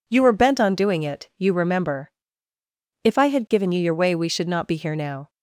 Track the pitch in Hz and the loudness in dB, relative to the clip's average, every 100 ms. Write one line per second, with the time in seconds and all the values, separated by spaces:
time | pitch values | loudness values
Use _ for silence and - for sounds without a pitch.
0 | _ 247 254 202 254 262 202 190 202 175 | _ 2 4 4 2 4 0 2 0 0
1 | 147 143 - _ 190 180 175 180 160 139 | -4 -8 -14 _ 0 0 0 -2 -2 -6
2 | 143 _ _ _ _ _ _ _ _ _ | -10 _ _ _ _ _ _ _ _ _
3 | 226 269 285 277 220 214 190 180 170 160 | 0 2 2 0 0 0 0 0 -2 0
4 | 180 170 165 - 165 175 - 160 160 156 | 0 0 -2 -4 -4 -4 -4 -6 -4 -6
5 | 147 135 147 _ | -6 -10 -14 _